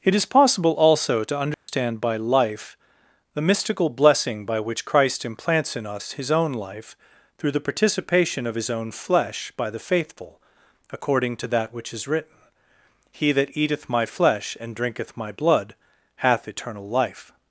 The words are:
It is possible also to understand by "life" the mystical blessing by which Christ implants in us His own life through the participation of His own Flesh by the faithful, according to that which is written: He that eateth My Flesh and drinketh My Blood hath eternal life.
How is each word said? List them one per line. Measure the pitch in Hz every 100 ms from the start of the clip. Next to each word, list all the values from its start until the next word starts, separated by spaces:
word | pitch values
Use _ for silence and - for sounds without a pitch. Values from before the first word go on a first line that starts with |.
It | -
is | 208
possible | - 269 269 - 170
also | 151 160 156 - 117
to | 110 143
understand | 143 147 - 139 120 113
by | 117 110
"life" | 110 131 113 107 - - _ _ _ _ _
the | - 156
mystical | 202 - 208 165
blessing | 120 147 139 - 107 104
by | 110
which | 110 113
Christ | - 151 139 -
implants | 123 113 - 160 147
in | 127
us | 107 104 -
His | - 127
own | 156 160
life | 123 95 104 - - _ _ _ _
through | 147
the | 143 -
participation | - 214 - - 180 170 - 120
of |
His | 113 110
own | 117 113
Flesh | - - 175 107 - -
by | - 110
the | 107
faithful, | - 180 156 - 87 - _ _ _ _ _
according | - - 135 123 117
to | 117
that | 117 110
which | 117 -
is | 113 135
written: | 156 - _ _ _ _ _ _ _ _
He | - 147
that | 135 139
eateth | 151 151 147 -
My | 120 113
Flesh | - 165 107 - -
and | 117
drinketh | 110 120 113 113
My | - 107
Blood | 101 156 135 101 - _ _ _
hath | - 127 117 -
eternal | - - 104 101
life. | 123 113 - - _ _